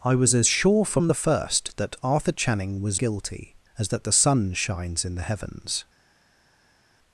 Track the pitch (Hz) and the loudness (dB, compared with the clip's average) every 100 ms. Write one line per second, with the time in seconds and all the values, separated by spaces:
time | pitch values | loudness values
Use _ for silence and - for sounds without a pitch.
0 | 127 127 127 123 113 - 185 214 202 180 | 2 4 4 4 4 4 4 4 2 2
1 | 170 151 - 120 - - - - 104 - | 2 2 2 0 0 -4 -4 -6 -6 -4
2 | 127 147 - 156 - 104 95 98 104 95 | 0 0 0 -2 -2 -2 -2 -4 -4 -2
3 | 123 104 - 92 - - _ - 107 117 | -2 -4 -8 -12 -14 -20 _ -6 -4 -4
4 | 107 - - 135 95 87 - 87 87 87 | 0 2 4 4 0 -2 -4 -4 -4 -4
5 | 92 87 87 107 - - - - - _ | -4 -6 -4 -6 -6 -10 -8 -8 -8 _
6 | _ _ _ _ _ _ _ _ _ _ | _ _ _ _ _ _ _ _ _ _
7 | _ | _